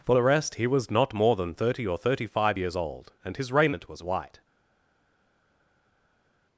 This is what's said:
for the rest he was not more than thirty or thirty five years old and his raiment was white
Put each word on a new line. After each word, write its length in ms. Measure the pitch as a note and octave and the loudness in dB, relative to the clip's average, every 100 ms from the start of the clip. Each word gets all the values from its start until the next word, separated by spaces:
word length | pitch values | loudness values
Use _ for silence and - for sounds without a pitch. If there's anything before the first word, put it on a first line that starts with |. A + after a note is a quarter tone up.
for 120 | - | 4
the 100 | B2 | 4
rest 320 | B2 D3+ - | 6 2 0
he 120 | - A#2+ | -2 0
was 220 | C#3 A#2 | 0 2
not 240 | A2 C3+ | 0 2
more 220 | G2+ G#2+ | 2 2
than 180 | G2 F2 | 2 -2
thirty 320 | E2 A2+ B2+ | -2 -4 -2
or 120 | G#2+ E2+ | -4 -2
thirty 280 | A#2+ C3+ | -2 -2
five 320 | G#2+ A2 G#2+ | -4 -2 0
years 220 | G2 F2+ F2 | 0 -4 -4
old 380 | D#2+ B1+ - _ | -6 -8 -16 _
and 140 | F#2+ F2+ | -12 -8
his 160 | B2+ | -2
raiment 360 | C3+ D#3 F2+ - | 0 0 -2 -12
was 140 | D#2 | -14
white 380 | E2+ F#2 C#2+ - _ _ _ _ _ _ _ _ _ _ _ _ _ _ _ _ _ _ _ _ _ | -6 -6 -6 -20 _ _ _ _ _ _ _ _ _ _ _ _ _ _ _ _ _ _ _ _ _